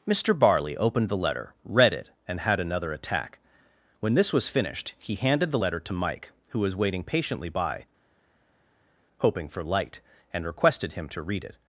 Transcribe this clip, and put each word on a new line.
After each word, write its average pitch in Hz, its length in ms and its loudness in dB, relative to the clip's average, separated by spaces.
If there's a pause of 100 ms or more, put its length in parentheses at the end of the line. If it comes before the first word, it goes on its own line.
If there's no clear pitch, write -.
Mister 208 280 2
Barley 85 440 4
opened 113 320 2
the 101 80 0
letter, 71 360 -2 (100)
read 110 300 4
it, - 160 -10 (180)
and 90 140 -4
had 104 180 2
another 87 320 -2
attack; - 460 -6 (640)
when 110 140 0
this 196 180 4
was 139 160 2
finished - 500 -4
he - 180 -6
handed 147 360 0
the 131 80 0
letter 90 220 0
to - 140 -8
Mike, 90 400 -4 (160)
who 120 100 -6
was 98 160 0
waiting 95 280 0
patiently 120 460 -4
by, 78 380 -4 (1300)
hoping 87 320 0
for 90 120 -8
light, 85 380 -2 (320)
and 85 140 -4
requested 87 480 2
him 78 160 -8
to 82 120 -10
read 92 220 -6
it. - 140 -16 (220)